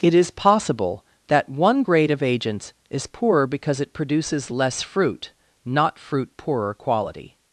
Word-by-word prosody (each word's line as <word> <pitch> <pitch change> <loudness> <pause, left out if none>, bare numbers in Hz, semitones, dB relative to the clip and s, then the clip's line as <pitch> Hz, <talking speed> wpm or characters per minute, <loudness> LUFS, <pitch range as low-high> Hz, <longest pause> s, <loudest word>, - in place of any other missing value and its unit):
It 170 -1 +5
is 175 0 +5
possible 200 - +2 0.2
that 145 -1 +3
one 190 - +3
grade 165 - +4
of 145 -1 0
agents 115 -5 -2 0.2
is 140 -1 -5
"poorer" 215 -12 +2
because 145 +1 -3
it 145 - -5
produces 150 -2 -2
less 130 0 -1
fruit, - - -2 0.3
not 135 +5 +1
fruit 135 -4 -5
poorer 105 -3 -3
quality. 105 - -4
145 Hz, 150 wpm, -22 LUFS, 130-165 Hz, 0.3 s, It